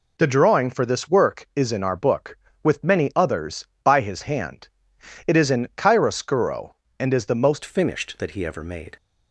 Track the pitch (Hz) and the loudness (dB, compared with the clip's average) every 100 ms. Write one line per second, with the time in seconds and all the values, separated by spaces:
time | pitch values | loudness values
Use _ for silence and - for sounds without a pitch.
0 | _ _ 156 131 180 180 127 - 120 123 | _ _ 0 4 4 4 0 -4 -4 -4
1 | - 190 131 - - - 123 110 95 92 | 0 2 2 -2 -8 -4 -2 -2 -4 -2
2 | 139 95 - - _ _ 156 147 156 196 | 0 -2 -6 -20 _ _ -2 -2 0 0
3 | 143 - 175 98 76 - - _ - 143 | 0 0 0 -2 -6 -12 -18 _ 2 2
4 | 104 92 - 147 76 62 - _ _ _ | 0 -10 -8 -8 -8 -12 -20 _ _ _
5 | - - - 160 135 123 120 - 196 226 | -20 -2 4 4 4 0 -2 0 4 4
6 | 123 - - 131 87 62 50 _ _ _ | 2 -2 -4 -2 -2 -4 -10 _ _ _
7 | 131 127 - 117 139 147 - - 156 - | -2 -2 0 0 2 0 -4 -2 -2 -2
8 | - - 90 101 82 80 82 87 - - | -12 -8 -8 -6 -8 -8 -12 -12 -14 -20
9 | _ _ _ | _ _ _